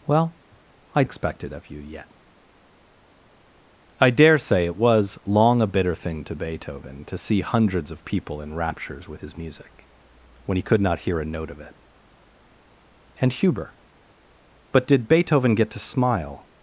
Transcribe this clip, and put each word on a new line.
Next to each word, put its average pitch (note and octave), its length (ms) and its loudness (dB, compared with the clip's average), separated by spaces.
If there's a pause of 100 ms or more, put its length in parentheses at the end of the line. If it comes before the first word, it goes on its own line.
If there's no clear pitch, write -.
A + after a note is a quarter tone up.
Well, D#3+ 300 2 (560)
I C#3+ 100 2
expect - 420 -4
it C#2+ 80 -10
of D2 180 -16
you D2 80 -14
yet. D2 320 -16 (1900)
I C3 120 6
dare D3+ 260 6
say F2+ 300 2
it E2+ 100 -4
was A2 480 2
long A2+ 380 4
a G#2+ 40 2
bitter F2+ 280 0
thing D#2+ 300 -6
to E2 100 -10
Beethoven D2 720 -10
to F#2 100 -8
see G2+ 240 0
hundreds F#2 500 0
of D#2+ 140 -14
people D2+ 360 -6
in D2+ 140 -12
raptures E2 540 -8
with D#2 140 -14
his D#2+ 180 -14
music, - 500 -14 (580)
when F#2+ 120 0
he F#2 60 -2
could G#2+ 180 2
not F2 180 0
hear E2+ 200 -2
a D#2 60 -4
note D#2 260 -8
of D2+ 80 -14
it. - 160 -20 (1400)
And B2+ 140 2
Huber" - 460 -2 (920)
"But C3 160 4
did B2+ 200 4
Beethoven D3 460 4
get A2 180 2
to G#2 80 -8
smile?" F#2 680 -4 (120)